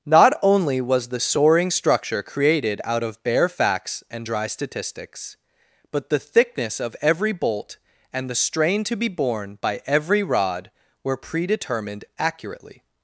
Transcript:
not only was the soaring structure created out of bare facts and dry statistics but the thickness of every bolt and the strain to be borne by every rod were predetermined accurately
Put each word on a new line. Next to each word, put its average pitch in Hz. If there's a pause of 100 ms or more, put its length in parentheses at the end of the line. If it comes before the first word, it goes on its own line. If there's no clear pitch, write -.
not 175
only 180
was 123
the 123
soaring 160
structure 120
created 139
out 117
of 110
bare 127
facts 104
and 117
dry 110
statistics - (560)
but -
the 143
thickness 139
of 117
every 170
bolt 113 (360)
and 131
the 123
strain 180
to 240
be 220
borne 110
by 104
every 156
rod 98 (340)
were 135
predetermined 120 (120)
accurately - (200)